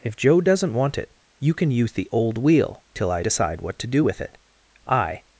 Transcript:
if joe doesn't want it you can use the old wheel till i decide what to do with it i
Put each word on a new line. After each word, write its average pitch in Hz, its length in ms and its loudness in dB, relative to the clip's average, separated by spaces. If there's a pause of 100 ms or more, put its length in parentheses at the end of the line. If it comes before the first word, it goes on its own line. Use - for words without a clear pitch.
if 113 120 -6
joe 160 260 4
doesn't 185 320 2
want 135 240 -2
it - 140 -8 (260)
you 147 160 0
can 160 160 0
use 120 220 2
the - 200 -6
old 113 280 0
wheel 143 440 2 (120)
till 92 160 -2
i 87 100 -2
decide 82 420 -2
what 85 200 -10
to - 80 -6
do 143 160 2
with 113 180 -2
it - 160 -12 (500)
i 101 360 -2 (180)